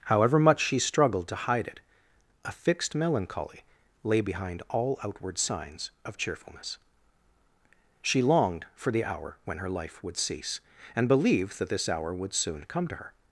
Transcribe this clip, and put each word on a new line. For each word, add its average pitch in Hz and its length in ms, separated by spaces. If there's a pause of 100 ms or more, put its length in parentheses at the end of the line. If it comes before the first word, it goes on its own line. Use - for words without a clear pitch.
However 117 340
much 156 220
she - 180
struggled 104 480
to 104 80
hide 120 320
it, - 120 (640)
a 98 80
fixed - 420
melancholy 139 680 (380)
lay 110 180
behind 92 500
all 127 340
outward 95 340
signs 78 520 (140)
of 110 120
cheerfulness. - 640 (1200)
She - 200
longed 120 420 (100)
for - 160
the 113 140
hour 76 400
when 85 140
her 92 100
life 87 340
would 87 140
cease, - 440 (360)
and 117 100
believed 135 520
that 95 100
this - 200
hour 82 260
would 92 200
soon 76 300
come 175 240
to - 80
her. - 180 (200)